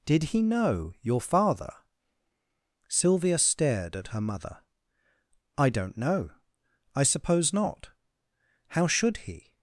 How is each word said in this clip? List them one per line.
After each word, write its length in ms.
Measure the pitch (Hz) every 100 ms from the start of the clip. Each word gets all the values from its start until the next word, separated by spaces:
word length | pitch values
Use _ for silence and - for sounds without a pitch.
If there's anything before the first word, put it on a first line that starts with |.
"Did 180 | - 156
he 160 | 160 220
know 520 | 220 233 214 92 80 -
your 200 | 113 123
father?" 520 | - 175 208 101 - - _ _ _ _ _ _ _ _ _ _ _
Sylvia 500 | - 175 185 180 170
stared 580 | - - 151 107 87
at 140 | 95 -
her 140 | 110
mother. 400 | 107 98 - - _ _ _ _ _ _ _ _ _ -
"I 120 | 135
don't 280 | 117 95 110
know. 340 | 127 190 87 - _ _ _ _ _
I 80 | -
suppose 500 | 139 - - 175 160
not. 380 | 202 214 - - _ _ _ _ _ _ _ _
How 180 | - 175
should 320 | - 233 214
he?" 380 | - 85 _ _